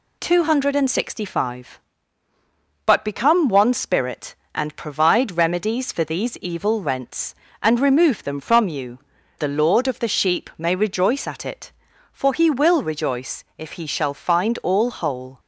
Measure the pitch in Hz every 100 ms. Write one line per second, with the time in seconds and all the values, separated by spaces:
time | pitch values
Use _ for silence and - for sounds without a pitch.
0 | _ _ - 349 311 294 277 277 269 -
1 | - - 208 160 127 123 123 - _ _
2 | _ _ _ _ _ _ _ _ - 190
3 | 220 202 254 359 277 196 220 254 - 160
4 | 127 - - - _ - 151 - 156 143
5 | 160 202 240 170 170 175 208 233 254 -
6 | 156 165 233 - 185 170 208 220 160 131
7 | 123 - - - _ _ 214 233 277 277
8 | 339 226 - 143 - 233 202 147 123 123
9 | _ _ _ _ 143 143 156 214 254 -
10 | 233 - 185 180 - - 170 185 202 185
11 | 185 269 - 147 135 - - _ _ _
12 | _ _ 277 262 330 254 311 339 160 151
13 | 151 123 - - _ - 160 - 156 -
14 | 147 143 - 170 208 233 180 185 240 -
15 | 156 127 127 131